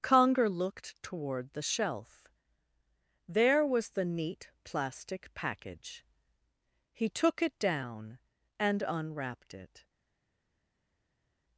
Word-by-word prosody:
Conger 255 Hz, -3 st, +7 dB
looked 185 Hz, 0 st, -5 dB
toward 135 Hz, -6 st, -6 dB
the 150 Hz, -, -6 dB
shelf. 150 Hz, -, -2 dB, 1.0 s
There 245 Hz, -, +6 dB
was 245 Hz, -6 st, +1 dB
the 190 Hz, -, -1 dB
neat 170 Hz, 0 st, -4 dB
plastic 150 Hz, +5 st, -6 dB
package. 475 Hz, -1 st, -7 dB, 0.9 s
He 225 Hz, -, -1 dB
took 330 Hz, +9 st, +2 dB
it 325 Hz, -4 st, -1 dB
down 120 Hz, -, -2 dB, 0.4 s
and 205 Hz, -1 st, +2 dB
unwrapped 155 Hz, -, -5 dB
it. 95 Hz, -1 st, -18 dB
185 Hz, 95 wpm, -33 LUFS, 145-240 Hz, 1.0 s, Conger